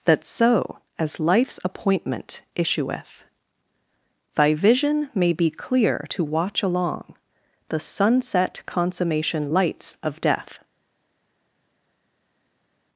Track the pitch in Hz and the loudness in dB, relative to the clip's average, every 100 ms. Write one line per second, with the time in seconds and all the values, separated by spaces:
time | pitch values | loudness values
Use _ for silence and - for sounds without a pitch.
0 | - 156 - - 233 220 - - _ - | 4 2 0 2 4 4 0 -10 _ -6
1 | 156 - 156 202 262 - - - 196 196 | -4 -2 2 2 2 -2 -6 -2 0 0
2 | - 117 - - _ - 170 - 127 104 | -2 -6 -6 -12 _ -4 -2 -2 -4 -6
3 | - - - _ _ _ _ _ _ _ | -10 -20 -20 _ _ _ _ _ _ _
4 | _ _ _ - 151 156 196 254 294 302 | _ _ _ 2 2 4 4 4 2 0
5 | 294 196 175 170 165 - - 254 190 123 | -2 0 0 2 0 -2 -2 2 2 0
6 | - - 151 156 190 - 190 180 175 - | -4 -4 -2 -2 -2 -2 -2 0 -2 -4
7 | - - _ _ _ _ _ 156 - - | -10 -20 _ _ _ _ _ -6 -6 0
8 | 208 247 - 185 185 - - - 175 - | 2 2 2 0 0 -4 -6 -2 -2 0
9 | 175 156 156 156 147 170 175 - - - | 0 0 -2 -4 0 0 0 -2 -12 -6
10 | 156 151 156 - - - _ _ _ _ | -8 -2 0 0 -4 -20 _ _ _ _
11 | _ _ _ _ _ _ _ _ _ _ | _ _ _ _ _ _ _ _ _ _
12 | _ _ _ _ _ _ _ _ _ | _ _ _ _ _ _ _ _ _